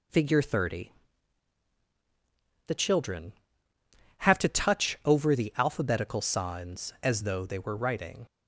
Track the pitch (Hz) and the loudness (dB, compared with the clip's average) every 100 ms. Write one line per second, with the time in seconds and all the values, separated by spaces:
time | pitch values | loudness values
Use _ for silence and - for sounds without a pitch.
0 | _ 170 147 151 - 104 90 87 - _ | _ 0 4 2 2 -2 -2 -6 -12 _
1 | _ _ _ _ _ _ _ _ _ _ | _ _ _ _ _ _ _ _ _ _
2 | _ _ _ _ _ _ - 160 - 185 | _ _ _ _ _ _ -6 -2 2 2
3 | 127 87 82 - _ _ _ _ _ - | 0 -8 -10 -18 _ _ _ _ _ -20
4 | _ _ - 190 175 - - 202 - - | _ _ 4 4 2 0 0 0 -2 -2
5 | 147 151 151 135 107 - 135 - 131 113 | 2 4 4 2 0 0 0 0 0 0
6 | 107 110 - 104 90 87 87 92 - - | 0 -2 -2 -2 -2 -8 -10 -10 -12 -4
7 | 131 107 101 95 92 98 101 104 123 110 | -2 0 -2 -4 -4 -6 -6 -4 -4 -4
8 | 85 98 113 _ | -8 -14 -20 _